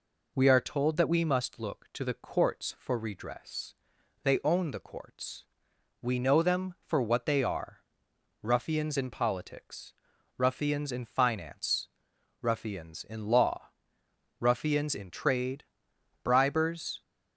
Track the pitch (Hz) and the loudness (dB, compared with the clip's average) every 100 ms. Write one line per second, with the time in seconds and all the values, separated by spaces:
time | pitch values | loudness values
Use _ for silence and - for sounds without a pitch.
0 | _ _ _ - 135 131 - 143 147 156 | _ _ _ 2 6 6 2 0 0 2
1 | 151 170 160 131 - - 110 - - - | 2 2 2 0 -2 -6 -6 -6 -16 -6
2 | 127 120 - - 139 - - - - 120 | -6 -6 -4 2 2 0 -12 -12 -4 -2
3 | 110 98 85 - - - - _ _ _ | -2 -6 -10 -10 -10 -12 -12 _ _ _
4 | _ _ 139 139 147 180 170 104 - 78 | _ _ 0 2 2 0 0 -6 -10 -14
5 | - _ - - _ _ _ _ _ _ | -14 _ -14 -14 _ _ _ _ _ _
6 | 120 123 127 147 170 180 185 - _ 147 | -2 0 4 4 4 0 -2 -10 _ 0
7 | 110 120 - 143 110 80 - - _ _ | 2 0 2 0 0 -2 -6 -14 _ _
8 | _ _ _ _ 107 123 - 156 156 143 | _ _ _ _ 0 0 2 -2 0 -2
9 | 127 - 117 92 - - _ - - _ | -4 -2 -2 -2 -6 -16 _ -18 -18 _
10 | _ _ _ - 127 - 143 147 143 127 | _ _ _ 0 0 2 -2 -2 -4 -6
11 | 117 - 123 107 78 - - - - _ | -4 2 2 2 -8 -10 -4 -4 -4 _
12 | _ _ _ _ 117 113 113 95 82 78 | _ _ _ _ -2 0 -2 -6 -8 -14
13 | - 110 107 120 95 - - _ _ _ | -10 -8 2 4 4 0 -10 _ _ _
14 | _ _ _ _ 120 123 151 147 147 - | _ _ _ _ 0 2 0 0 0 -6
15 | 95 - 147 127 127 139 _ _ _ _ | -8 -2 0 0 -2 -6 _ _ _ _
16 | _ _ - 127 139 147 160 170 - - | _ _ 2 4 4 0 -2 -4 -10 -12
17 | _ _ _ | _ _ _